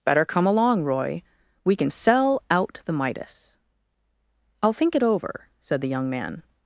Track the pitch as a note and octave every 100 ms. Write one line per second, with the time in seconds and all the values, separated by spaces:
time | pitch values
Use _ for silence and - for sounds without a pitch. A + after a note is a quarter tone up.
0 | - D3 D#3+ F3+ F#3 G#3+ A#3+ A3 C#3+ C3
1 | C3 E3 _ _ _ _ F3+ G3 C#3 -
2 | - B3+ C4+ C4+ _ F3 F#3+ - - D#3
3 | C3 - - - - _ _ _ _ _
4 | _ _ _ _ _ _ G#3+ G#3+ E4 D4+
5 | A#3+ G3+ - - - _ - C#3 C3+ C3
6 | C3 B2+ E2 E2 _ _